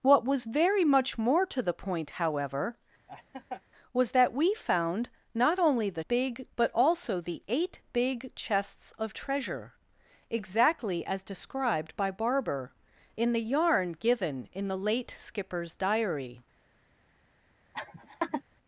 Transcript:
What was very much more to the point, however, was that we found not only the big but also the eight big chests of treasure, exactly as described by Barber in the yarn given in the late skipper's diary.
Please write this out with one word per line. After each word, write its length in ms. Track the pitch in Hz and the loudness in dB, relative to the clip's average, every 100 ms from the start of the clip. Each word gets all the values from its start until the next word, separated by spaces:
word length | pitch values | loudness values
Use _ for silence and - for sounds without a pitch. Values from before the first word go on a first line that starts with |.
What 240 | 262 277 | 6 6
was 200 | 240 277 | 4 -2
very 380 | 226 254 349 415 | 0 2 4 4
much 360 | 320 269 254 - | 4 4 2 -2
more 260 | 220 311 | 2 2
to 160 | 381 269 | 2 0
the 140 | 180 | -2
point, 360 | 170 196 175 156 | -2 -4 -4 -4
however, 680 | - 165 147 139 139 196 233 _ _ _ 135 _ 269 _ 214 _ _ _ | -2 0 0 -2 -2 -4 -6 _ _ _ -20 _ -16 _ -14 _ _ _
was 180 | 247 247 | 0 2
that 220 | 254 254 | 4 4
we 200 | 247 339 | 4 0
found 560 | 440 - 180 165 190 240 _ _ | 0 0 0 2 -2 -4 _ _
not 260 | 226 262 359 | 0 0 4
only 300 | 330 254 208 | 2 2 0
the 140 | 170 160 | -4 -2
big 400 | 247 262 233 - | 0 0 -4 -10
but 160 | - 233 | 0 0
also 480 | - 277 349 - 180 | 4 2 2 -2 -4
the 220 | 170 165 - | -4 -8 -4
eight 340 | 269 359 - _ | -2 -2 -6 _
big 400 | 240 254 247 254 | -2 0 -2 -8
chests 560 | - - 202 202 - - - | -10 -2 -2 -2 -14 -20 -8
of 160 | 220 | -8
treasure, 600 | - - 277 214 135 107 _ _ _ _ _ _ | -6 -4 -4 -2 -6 -8 _ _ _ _ _ _
exactly 760 | 233 190 202 262 339 214 175 | -6 -2 4 4 2 -2 -2
as 160 | - 190 | -2 -4
described 720 | - 190 - 269 262 160 160 | -4 -10 -8 -2 0 0 -2
by 140 | - 196 | -4 -4
Barber 640 | 190 226 269 208 139 127 _ _ _ _ | 0 0 0 0 -4 -6 _ _ _ _
in 160 | - 240 | -2 0
the 100 | 233 | 0
yarn 500 | 220 277 339 233 180 | 0 2 4 2 0
given 580 | 165 226 240 170 135 107 | -2 0 2 0 -4 -8
in 160 | 190 196 | -4 -2
the 100 | 190 | -2
late 360 | 202 240 - - | 0 -2 -4 -12
skipper's 580 | - - 185 175 170 | -10 -8 -6 -6 -6
diary. 680 | - 190 220 214 147 127 113 _ _ _ _ _ _ _ _ _ _ _ _ _ - - - - - 330 285 _ _ | -4 -2 0 0 -4 -6 -12 _ _ _ _ _ _ _ _ _ _ _ _ _ -14 -12 -18 -20 -6 -4 -4 _ _